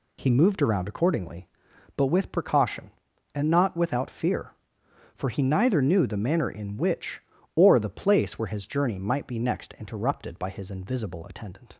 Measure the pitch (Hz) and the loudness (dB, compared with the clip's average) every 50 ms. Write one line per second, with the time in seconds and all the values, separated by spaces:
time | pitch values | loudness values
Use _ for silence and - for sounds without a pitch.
0 | _ _ _ - - 131 120 123 160 208 196 - 143 113 107 95 90 90 - - | _ _ _ -4 0 2 4 4 4 4 4 2 2 2 2 0 0 -4 -2 0
1 | 165 185 160 110 90 78 76 90 - _ _ _ _ _ _ - - - _ - | 0 2 2 0 -4 -6 -10 -12 -14 _ _ _ _ _ _ -20 -20 -12 _ -2
2 | 139 135 156 185 190 - - 175 - - - 147 127 - - - - - _ _ | 0 2 2 0 0 -2 -6 -6 -2 2 2 2 2 2 -2 -10 -14 -18 _ _
3 | _ _ _ _ _ _ _ 143 143 156 165 175 185 190 - 170 170 - - 120 | _ _ _ _ _ _ _ -2 0 2 4 4 4 2 0 -2 -2 0 0 -2
4 | 135 - - - - 175 190 - - - _ _ _ _ _ _ _ _ _ _ | -2 -4 -6 -4 -2 -2 -2 -2 -6 -10 _ _ _ _ _ _ _ _ _ _
5 | - - _ - - 127 - - 135 131 147 180 233 254 214 151 131 139 180 202 | -20 -20 _ -4 -4 -2 0 0 0 2 2 2 2 2 2 2 2 4 4 2
6 | 143 101 110 101 104 123 160 170 139 95 - 107 104 101 101 110 156 190 - - | 2 2 0 -2 0 0 0 0 0 -2 -4 -6 -6 -6 -4 -2 -2 -2 -2 -2
7 | - - - - _ _ _ _ - _ _ 160 180 202 156 117 104 98 - - | -6 -12 -12 -14 _ _ _ _ -20 _ _ 6 6 8 8 6 4 0 -6 -2
8 | - 196 208 160 104 - - - 113 92 110 104 - _ - 143 143 127 101 92 | 2 2 4 4 2 -2 -4 -6 -4 -4 -4 -8 -8 _ -2 -2 0 0 -2 -4
9 | 95 104 135 143 - - 123 113 120 123 - - - - - - - - 120 101 | -2 -2 -2 -2 -2 -4 -4 -2 0 0 -2 -2 -6 -12 -10 -12 -10 -8 -6 -2
10 | 107 127 - - - 85 85 - 92 95 - - 95 92 98 95 95 98 131 127 | -2 -2 -2 -2 -8 -12 -8 -6 -6 -6 -6 -8 -8 -8 -8 -8 -6 -4 -4 -4
11 | 113 90 92 85 80 78 - - - 101 90 - 120 - - | -4 -6 -6 -10 -12 -12 -12 -12 -12 -12 -12 -14 -20 -20 -20